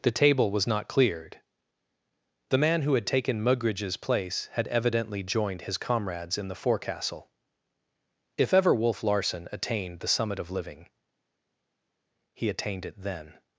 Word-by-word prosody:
The 125 - +4
table 135 -2 +5
was 100 -1 +2
not 105 -2 -1
cleared. 85 -12 +1 1.1
The - - +4
man 155 +4 +3
who 145 0 +1
had 120 -6 +2
taken 125 -2 0
Mugridge's 115 -6 +1
place 90 -2 -2
had - - -1
evidently 115 -4 0
joined 95 -1 -2
his 95 - -3
comrades 95 -7 -2
in 100 -2 -5
the 95 - -7
forecastle. - - -2 1.1
If - - +2
ever 190 -1 +7
Wolf 115 -2 0
Larsen 100 -4 0
attained 95 -7 -4
the - - -8
summit 105 -3 +2
of 85 - -8
living, 95 - -7 1.5
he - - -2
attained 95 -3 -4
it - - -9
then. 95 -6 -8
105 Hz, 145 wpm, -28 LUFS, 95-120 Hz, 1.5 s, ever